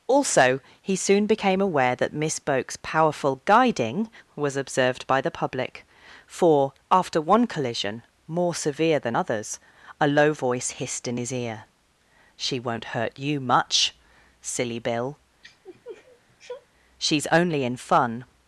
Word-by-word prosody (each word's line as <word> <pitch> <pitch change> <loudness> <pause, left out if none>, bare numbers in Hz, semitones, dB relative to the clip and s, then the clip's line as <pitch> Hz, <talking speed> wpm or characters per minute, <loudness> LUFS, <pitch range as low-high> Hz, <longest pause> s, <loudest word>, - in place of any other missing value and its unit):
Also, 260 - +5 0.2
he 195 - -2
soon 200 +3 +3
became 200 -3 +2
aware 135 -11 +2
that - - -2
Miss 155 +1 -2
Boke's 140 -4 -3
powerful 150 -4 0
"guiding" 215 - +3 0.3
was 145 -1 -3
observed 130 -2 -1
by 130 +1 +2
the 170 - -3
public; - - -6 0.4
for, 145 -6 +3 0.2
after 180 -2 +3
one 210 +9 +4
collision, 115 - -4 0.2
more 175 +1 -2
severe 155 0 +1
than 120 +2 -3
others, 165 - -3 0.4
a 155 - +4
low 150 +1 +4
voice 125 -4 -2
hissed 135 -2 -6
in 120 -1 -4
his 120 +1 -5
ear: 115 -3 -7 0.7
"SHE 135 -3 -3
WON'T 115 -1 -7
HURT 115 +1 -4
YOU 145 +1 -3
MUCH, 125 -2 +3 0.4
SILLY 120 -2 -4
BILL. 120 +6 -4 1.8
SHE'S 155 -4 +1
ONLY 165 -3 +3
IN 125 0 -3
FUN!" 125 -4 +1
145 Hz, 135 wpm, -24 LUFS, 125-170 Hz, 1.8 s, Also